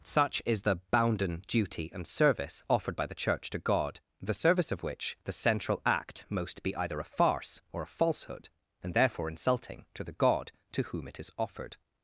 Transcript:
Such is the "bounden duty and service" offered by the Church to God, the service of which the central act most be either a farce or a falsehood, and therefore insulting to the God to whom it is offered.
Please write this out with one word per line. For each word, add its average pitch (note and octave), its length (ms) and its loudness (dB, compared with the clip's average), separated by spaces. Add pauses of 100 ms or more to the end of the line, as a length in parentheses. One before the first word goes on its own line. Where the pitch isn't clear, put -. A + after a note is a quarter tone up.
Such - 420 2
is A2 180 2
the G2 140 2 (160)
"bounden G2+ 540 2
duty F#2 480 0
and G#2 140 -6
service" B2+ 600 2
offered A2+ 260 0
by D2+ 100 0
the - 80 -10
Church - 360 -2
to - 80 -4
God, E2 420 0 (220)
the G2+ 120 0
service F3 380 6
of F#2 100 -4
which - 440 -6
the G2 60 -2
central G#2+ 540 2
act - 440 -2
most F2+ 320 -4
be F#2+ 140 -4
either E2 240 -4
a D2+ 40 -6
farce - 580 0 (100)
or F2 100 -4
a D#2+ 40 -4
falsehood, - 640 -2 (320)
and F2+ 120 -6
therefore A#2 340 0
insulting - 680 -2
to F#2+ 100 -8
the E2 80 -8
God F2+ 400 2 (200)
to C3 120 -2
whom D2 240 -6
it - 120 -12
is - 180 -2
offered. C#2+ 380 -6 (280)